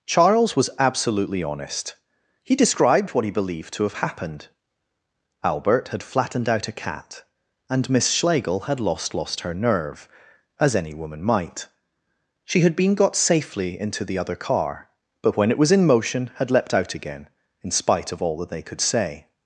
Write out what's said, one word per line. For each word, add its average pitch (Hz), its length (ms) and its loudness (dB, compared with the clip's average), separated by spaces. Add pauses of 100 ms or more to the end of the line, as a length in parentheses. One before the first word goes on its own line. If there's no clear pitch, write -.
Charles 208 500 4
was 131 140 2 (100)
absolutely 101 640 0
honest. 73 520 -8 (480)
He - 120 2
described 156 560 4
what 117 140 2
he 104 60 -2
believed 92 420 -4
to - 100 0
have 104 120 -2
happened. 82 520 -6 (960)
Albert 95 460 0
had 104 140 -6
flattened 123 460 -2
out 110 180 -2
a 113 40 -8
cat, - 520 -12 (460)
and 131 200 0
Miss 127 200 2
Schlegel 123 520 0
had 143 180 -4
lost 90 340 -4
lost - 280 -6
her 87 120 -6
nerve, 90 540 -2 (520)
as 135 160 2
any 80 180 -2
woman 78 300 -10
might. 101 440 -2 (760)
She - 180 0
had 165 140 4
been 190 200 2
got 196 200 2
safely 95 640 0
into 104 240 -4
the 95 140 -4
other 90 180 -4
car, 78 540 -4 (320)
but 110 160 2
when 107 140 4
it 117 60 2
was 147 140 4
in 196 140 6
motion 127 500 2
had 123 160 -2
leapt - 220 4
out 95 200 0
again, 73 360 -10 (340)
in 95 80 -6
spite 90 400 0
of 87 100 -8
all 82 160 -2
that 85 120 -8
they 82 120 -8
could - 200 -10
say. 85 460 -2 (180)